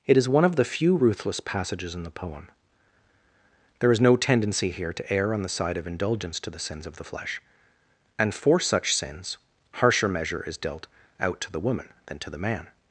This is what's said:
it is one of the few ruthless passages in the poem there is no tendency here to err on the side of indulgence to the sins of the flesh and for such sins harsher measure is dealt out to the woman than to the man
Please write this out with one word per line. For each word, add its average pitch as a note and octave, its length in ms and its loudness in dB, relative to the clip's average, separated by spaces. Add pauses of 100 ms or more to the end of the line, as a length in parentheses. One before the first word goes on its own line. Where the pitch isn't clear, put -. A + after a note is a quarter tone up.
it C3 100 8
is B2+ 100 4
one C#3+ 180 6
of F3+ 100 2
the B2+ 100 4
few F3+ 320 2
ruthless A2 460 2
passages F2+ 540 -6
in F2 80 -6
the E2 80 -8
poem D#2+ 360 -10 (1300)
there B2 120 6
is A2 100 6
no B2 160 8
tendency G#2+ 540 0
here E2+ 220 -6
to - 200 -6
err G2+ 200 0
on G#2 100 -2
the F2+ 60 -6
side F2 280 -2
of E2 100 -6
indulgence F2+ 540 -4
to - 100 -10
the E2 80 -14
sins D#2 280 -10
of D2+ 100 -14
the - 80 -12
flesh - 400 -10 (760)
and G#2+ 160 0
for E3 260 4
such - 340 0
sins D2+ 440 -8 (340)
harsher A#2 360 4
measure E2 380 -4
is D#2 100 -10
dealt - 300 -8 (340)
out F#2 200 -2
to - 120 -8
the D#2 80 -6
woman G2 280 -2 (180)
than D2 120 -12
to - 120 -10
the D2+ 80 -12
man F#2 300 -4 (220)